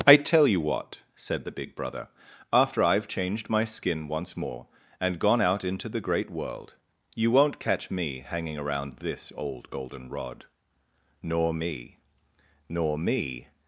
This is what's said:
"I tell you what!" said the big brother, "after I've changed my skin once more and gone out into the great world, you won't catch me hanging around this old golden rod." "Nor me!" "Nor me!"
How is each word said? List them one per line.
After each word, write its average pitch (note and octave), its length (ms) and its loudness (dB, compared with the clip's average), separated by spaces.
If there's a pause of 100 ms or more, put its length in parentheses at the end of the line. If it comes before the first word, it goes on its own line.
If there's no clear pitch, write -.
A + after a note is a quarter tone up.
"I C#3+ 80 12
tell D3+ 320 4
you G2 120 4
what!" D2+ 420 -4 (140)
said D#2 300 -4
the - 80 -8
big C#2+ 240 -10
brother, A#1+ 320 -6 (460)
"after B2+ 280 4
I've F#2+ 280 2
changed G2 420 -4
my A2 140 2
skin D#2+ 420 -2
once D#2 300 -4
more B1+ 320 -6 (320)
and F#2 180 0
gone G#2+ 220 2
out F#2+ 240 2
into F#2 240 -4
the A2+ 120 -4
great F#2 300 0
world, B1+ 460 -8 (400)
you A2+ 160 2
won't C#3+ 260 4
catch - 320 -2
me D#2 300 -2
hanging D#2+ 380 -6
around C#2+ 400 -4
this E2 360 -6
old C2+ 360 -6
golden C2 380 -8
rod." B1+ 360 -8 (760)
"Nor E2 320 2
me!" D#2+ 460 -6 (680)
"Nor E2 280 0
me!" D#2 520 -4 (180)